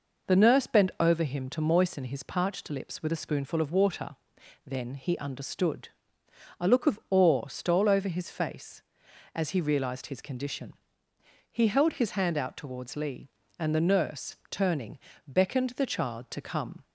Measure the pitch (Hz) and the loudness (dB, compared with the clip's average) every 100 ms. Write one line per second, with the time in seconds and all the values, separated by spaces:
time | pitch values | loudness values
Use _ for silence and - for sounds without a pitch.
0 | _ _ - 185 220 269 - 214 185 - | _ _ 2 6 8 6 4 4 4 2
1 | 170 160 151 135 131 - 156 170 185 - | 2 2 0 -2 -4 -2 2 2 2 -2
2 | 127 135 - 185 185 - - 139 - - | -6 -8 -4 -2 -2 -4 -8 -8 -8 -6
3 | 156 160 - 147 135 160 143 180 196 - | -4 -4 -2 -4 -2 -2 0 2 2 0
4 | - - _ _ - - - 131 123 135 | -10 -10 _ _ -20 -20 -8 -6 -6 -6
5 | - 175 143 131 135 - 175 - - _ | -2 -2 -4 -8 -10 -2 -2 -2 -14 _
6 | _ _ _ - - - 180 254 - 202 | _ _ _ -20 -20 -2 2 4 4 -2
7 | _ 190 180 131 - - - 175 208 196 | _ 6 6 4 -2 -6 0 2 4 2
8 | 190 170 - - 156 139 - - _ _ | 0 -6 -6 -6 -6 -6 -16 -20 _ _
9 | _ - - - 160 185 151 147 131 127 | _ -20 -10 -6 -2 0 0 0 0 -6
10 | - 127 - 127 139 - 113 - _ _ | -8 -10 -8 -6 -6 -8 -12 -16 _ _
11 | _ _ _ _ _ - 226 226 320 - | _ _ _ _ _ 0 2 4 2 2
12 | 233 - 180 151 127 - 139 127 123 147 | -2 0 0 0 -4 -8 -8 -8 -6 -4
13 | 151 127 127 _ _ - 156 156 170 196 | -4 -6 -14 _ _ -4 0 2 4 2
14 | 151 - - - _ - 190 156 110 123 | 2 -6 -12 -16 _ -2 0 0 -6 -14
15 | - - - 135 185 262 254 - 269 - | -18 -20 -2 0 2 0 -2 -2 -2 -2
16 | 131 117 127 - - 160 117 - _ | -4 -4 -10 -12 -6 -4 -4 -10 _